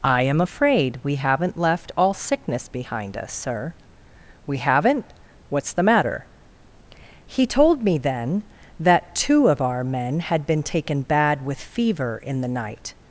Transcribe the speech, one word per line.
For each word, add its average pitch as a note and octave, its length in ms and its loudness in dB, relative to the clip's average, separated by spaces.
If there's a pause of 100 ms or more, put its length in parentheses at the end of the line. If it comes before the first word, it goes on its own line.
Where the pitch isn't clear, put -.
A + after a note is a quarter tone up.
"I B2+ 200 2
am C#3+ 180 2
afraid F3+ 640 0
we C#3+ 120 -2
haven't C#3 420 -2
left E3+ 380 -2
all F#3+ 180 2
sickness - 540 -4
behind A2 480 -8
us, - 180 -10
sir." B2+ 400 -6 (720)
"We C#3 100 -4
haven't! D3 480 2 (440)
What's - 240 -4
the F3 100 0
matter?" F3+ 420 2 (1000)
He - 180 0
told D4 380 4
me F#3 140 2
then C3 460 -2 (360)
that F3 360 2
two D4 320 4
of D3 140 4
our B2+ 220 0
men B2+ 360 -2
had D#3+ 280 -2
been D3+ 160 0
taken D3 400 -2
bad D3 420 0
with C#3 140 -6
fever D3 640 -2
in C3 180 -4
the B2+ 60 -4
night. A#2+ 480 -8 (160)